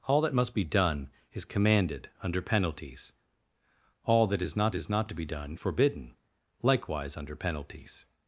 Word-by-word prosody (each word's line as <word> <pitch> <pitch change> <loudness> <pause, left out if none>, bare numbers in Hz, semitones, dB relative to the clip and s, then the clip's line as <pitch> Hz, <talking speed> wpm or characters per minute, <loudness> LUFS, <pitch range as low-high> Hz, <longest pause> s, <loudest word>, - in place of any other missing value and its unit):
All 140 +3 +5
that 160 -3 +1
must 125 -1 +2
be 105 - +1
done 80 -6 +1 0.2
is - - -3
commanded, 100 -5 +2
under 90 -1 -1
penalties; 90 -8 -2 0.9
all 115 -1 +5
that 100 -2 -1
is 90 - -2
not 105 +1 +2
is - - -4
not 110 +1 0
to 105 - -8
be 85 -4 -5
done 75 +1 -7
forbidden, 80 - 0 0.5
likewise 80 - +1
under 75 0 -9
penalties. 75 -3 -7
95 Hz, 160 wpm, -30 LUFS, 75-110 Hz, 0.9 s, All